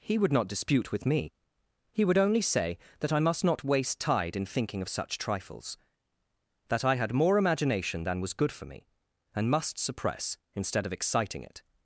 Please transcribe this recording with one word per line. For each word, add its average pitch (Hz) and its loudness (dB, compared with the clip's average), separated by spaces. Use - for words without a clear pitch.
He 214 0
would 190 2
not 117 4
dispute 107 0
with - -2
me; 135 0
he 214 0
would 180 4
only 208 4
say 87 -2
that 147 0
I 151 2
must 165 2
not 170 2
waste 135 0
tide 95 0
in 98 0
thinking 107 -2
of 92 -6
such - -4
trifles; - -6
that 117 0
I 131 4
had 120 -2
more 170 4
imagination 139 2
than 90 0
was 92 -2
good - 0
for - -14
me, 69 -16
and 107 0
must 151 -2
suppress - -4
instead 98 -2
of 90 -4
exciting 92 -2
it. - -18